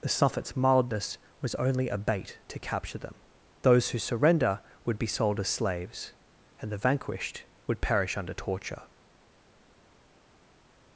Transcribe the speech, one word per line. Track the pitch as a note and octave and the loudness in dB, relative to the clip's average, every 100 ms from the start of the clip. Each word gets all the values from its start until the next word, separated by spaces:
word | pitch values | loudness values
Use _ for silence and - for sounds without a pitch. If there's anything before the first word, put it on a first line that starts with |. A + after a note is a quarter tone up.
The | C3+ | -4
Suffet's | - C#3 - - | 2 2 2 -6
mildness | C3 C3 C3 B2 G#2+ - - - _ | 0 4 4 4 -2 -4 -10 -16 _
was | C3 | -6
only | - B2+ B2+ C3 | 0 0 0 -2
a | G#2 | -2
bait | G#2 G2+ F2 - - | -2 -2 -6 -16 -12
to | - | -10
capture | - G#2 - - | -4 -6 -6 -10
them; | A2+ - - _ _ _ | -10 -14 -20 _ _ _
those | C3 B2 - | 6 6 6
who | A#2 | -4
surrender | - A#2 D3 E3+ A#2 G2 - - | -2 2 4 6 2 0 -8 -8
would | - G#2+ | -4 -2
be | G#2+ | -2
sold | - A2 G#2 | 2 2 2
as | F#2+ | -2
slaves, | - G#2 F2+ F2+ - - - _ _ _ - | 0 -2 -2 -6 -12 -14 -18 _ _ _ -12
and | G#2+ | -8
the | G2+ | 0
vanquished | B2+ C#3 - G#2 - - - _ - | 2 2 -2 -6 -6 -10 -18 _ -4
would | A#2 | -2
perish | - A2 F#2 G#2 | 2 2 2 -2
under | F2+ | -6
torture. | F#2+ - F#2+ - - - _ _ _ _ _ _ _ _ _ _ _ _ _ _ _ _ _ _ _ _ | -6 -4 -4 -6 -12 -14 _ _ _ _ _ _ _ _ _ _ _ _ _ _ _ _ _ _ _ _